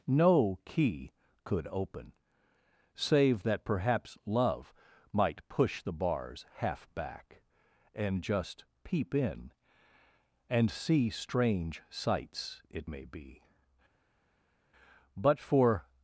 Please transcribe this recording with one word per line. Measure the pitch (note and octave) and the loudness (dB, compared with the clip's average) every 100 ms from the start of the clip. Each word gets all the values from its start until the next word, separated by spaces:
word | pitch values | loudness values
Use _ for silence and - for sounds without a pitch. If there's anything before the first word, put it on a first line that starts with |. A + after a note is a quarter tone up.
| - | 2
No | C#3 F3 E3+ G#2 F#2 | 4 6 6 4 -2
key | - - C#3 D2 C2 _ _ _ | -4 0 0 0 -12 _ _ _
could | - F#2 D2 | -4 -2 -2
open: | F#2+ G2 C#2+ A#1+ _ _ _ _ _ _ _ _ | -6 -6 -8 -14 _ _ _ _ _ _ _ _
save | - - D3 C#3 A2+ | -10 2 4 4 2
that | A2+ G2+ | 0 -2
perhaps | - G2+ G#2 A2+ - - | -2 -2 0 -2 -4 -14
love | - A2+ B2 B1+ - _ _ _ _ | -4 0 0 0 -8 _ _ _ _
Might | G#2 F#2 - _ | 0 0 0 _
push | - B2+ - | 0 0 0
the | - | -8
bars | D#2+ F2+ D2 B1 - - - | -4 -2 -2 -6 -14 -18 -6
half | A2 D2 - | -6 -6 -10
back | - D#2 - _ - _ _ _ _ _ | -10 -10 -12 _ -20 _ _ _ _ _
and | G#2+ G#2 F#2+ | -6 -2 -2
just | E2 G2+ F2 - _ _ | -2 -4 -4 -14 _ _
peep | - E3+ G#2+ | -6 -4 -2
in, | C#3 B2 - A#1+ _ _ _ _ _ _ _ _ _ _ | -2 -2 -4 -14 _ _ _ _ _ _ _ _ _ _
And | A#2+ A2+ | 0 0
see | - - D#3+ A2+ | 0 0 2 2
strange | - - B2+ A#2+ G2 E2 - _ | -4 -4 0 2 0 -4 -8 _
sights, | - - F#2+ - - - - _ | -8 -2 -2 -4 -12 -12 -14 _
it | E2 D#2 | -10 -10
may | C#2+ | -12
be. | C2 D2+ C2+ C2 _ _ _ _ _ _ _ _ _ _ _ _ _ _ _ _ _ - | -12 -16 -16 -20 _ _ _ _ _ _ _ _ _ _ _ _ _ _ _ _ _ 0
But | A#2 D3 | 2 2
for | - C#3+ A#2+ G#2 - _ | 2 6 6 4 -4 _